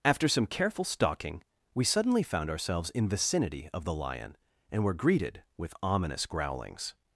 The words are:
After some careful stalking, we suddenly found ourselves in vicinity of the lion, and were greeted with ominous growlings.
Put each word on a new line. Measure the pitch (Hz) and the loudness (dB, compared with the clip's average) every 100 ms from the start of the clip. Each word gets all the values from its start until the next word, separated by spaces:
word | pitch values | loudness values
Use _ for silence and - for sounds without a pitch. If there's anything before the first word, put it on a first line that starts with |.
After | 143 147 151 | 4 4 2
some | 139 110 | 2 0
careful | - 196 - | 0 -2 0
stalking, | 185 - 80 73 76 80 _ _ _ | -6 2 2 2 -8 -10 _ _ _
we | 127 | 0
suddenly | 123 208 233 240 | 2 4 4 2
found | 170 85 78 | 2 0 0
ourselves | 80 - 87 85 | -2 0 -2 0
in | 123 107 | 0 0
vicinity | 101 - 180 95 71 76 | 0 0 2 0 -4 -8
of | 90 | -6
the | 78 | -4
lion, | 76 67 64 53 - _ _ _ | -2 -2 -4 -8 -14 _ _ _
and | 107 | 0
were | 101 | 0
greeted | 85 143 185 78 - _ - | 2 2 2 0 -8 _ -10
with | 85 - | -10 -4
ominous | 95 98 85 67 | 0 2 0 -4
growlings. | - 82 71 64 50 50 - - _ | -4 -2 -4 -4 -8 -10 -12 -12 _